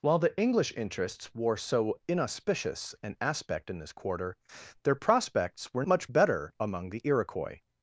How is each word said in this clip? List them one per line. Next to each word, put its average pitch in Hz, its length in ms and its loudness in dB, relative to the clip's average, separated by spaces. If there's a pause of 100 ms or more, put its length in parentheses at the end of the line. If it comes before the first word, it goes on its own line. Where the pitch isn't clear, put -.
While 151 140 4
the 165 180 2
English 226 400 2
interests - 600 -6
wore 113 220 2
so 110 500 0
inauspicious - 960 -2
an 104 180 -8
aspect 120 480 -4
in 92 80 -6
this 78 160 -12
quarter, 90 420 -4 (460)
their 139 140 4
prospects - 800 2
were 123 120 2
much 180 260 2
better 120 480 4
among 92 300 -2
the 110 160 -8
Iroquois. 117 560 0 (220)